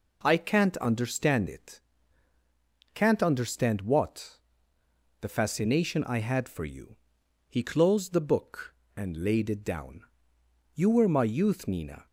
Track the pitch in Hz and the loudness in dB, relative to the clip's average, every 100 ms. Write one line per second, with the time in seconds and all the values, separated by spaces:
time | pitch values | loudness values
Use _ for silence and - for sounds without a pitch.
0 | _ _ 147 165 - 214 196 - 120 113 | _ _ 2 2 2 2 2 2 0 0
1 | 120 - 151 131 85 65 - - _ _ | -2 0 2 2 0 -6 -18 -20 _ _
2 | _ _ _ _ _ _ _ _ _ - | _ _ _ _ _ _ _ _ _ 0
3 | 214 214 175 131 117 - 120 104 98 143 | 2 4 2 2 -2 0 0 0 2 0
4 | 98 - - - _ _ _ _ _ _ | 0 -8 -20 -20 _ _ _ _ _ _
5 | _ _ 104 - 107 - 107 151 175 160 | _ _ -6 -2 -2 -2 0 0 0 -4
6 | - 117 110 131 127 - 78 67 - - | -2 -4 -2 -4 -4 -10 -10 -10 -18 -20
7 | _ _ _ _ _ 123 120 147 175 208 | _ _ _ _ _ -6 -2 2 2 2
8 | 180 175 147 139 - - - _ _ - | 0 -4 0 -2 -2 -18 -18 _ _ -8
9 | 98 80 98 110 107 104 104 85 65 - | -8 -4 0 0 0 -4 -6 -8 -10 -18
10 | - _ _ _ _ _ _ - 190 233 | -20 _ _ _ _ _ _ 0 2 4
11 | 214 143 113 117 208 - - 90 73 71 | 4 4 2 2 0 0 -4 -4 -6 -12
12 | - | -18